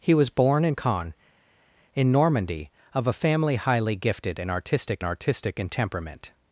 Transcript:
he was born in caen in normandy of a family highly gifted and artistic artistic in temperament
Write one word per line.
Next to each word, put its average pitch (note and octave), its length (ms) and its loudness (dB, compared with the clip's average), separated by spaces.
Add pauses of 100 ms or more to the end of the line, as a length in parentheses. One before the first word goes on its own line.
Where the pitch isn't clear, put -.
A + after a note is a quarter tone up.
he E3 120 4
was D3 160 4
born C#3+ 340 2
in E3 80 0
caen F2+ 400 -2 (800)
in C3 160 2
normandy A2+ 600 0 (240)
of B2+ 120 -2
a B2 60 2
family D#3 440 0
highly A2 400 0
gifted F#2+ 440 -2
and F2+ 100 -4
artistic F#2 540 -2
artistic F#2+ 560 -4
in F#2+ 80 -4
temperament E2+ 640 -6 (200)